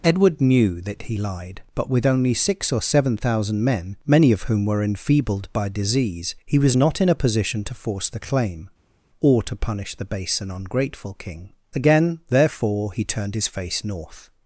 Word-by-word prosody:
Edward 170 -1 +4
knew 120 -10 +4
that 100 +3 -9
he 115 - -6
lied, 95 -2 -7
but - - -4
with 125 0 +1
only 130 -2 +3
six 195 - 0
or 115 -4 0
seven 135 -7 +2
thousand 110 -2 -1
men, 100 -7 -2
many 150 -3 +7
of 95 -4 0
whom 105 -2 0
were 105 0 0
enfeebled 105 -2 -1
by 105 -3 -2
disease, 100 -3 -2
he 145 - +1
was 140 -3 +4
not 150 +8 +3
in 185 - +4
a 170 - +5
position 110 - -1
to 130 - -9
force 105 -4 -4
the 115 - -8
claim, 100 -10 -3 0.5
or 130 -6 +5
to - - -8
punish 100 -2 -6
the - - -9
base 95 -4 -2
and 95 -2 -8
ungrateful 95 +2 -5
king. 95 -1 -14 0.2
Again, 155 +4 +4
therefore, 110 -7 +1
he 110 - -3
turned 100 -1 -4
his 110 -2 0
face 95 +1 -5
north. 95 -7 -10
110 Hz, 185 wpm, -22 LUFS, 100-135 Hz, 0.5 s, many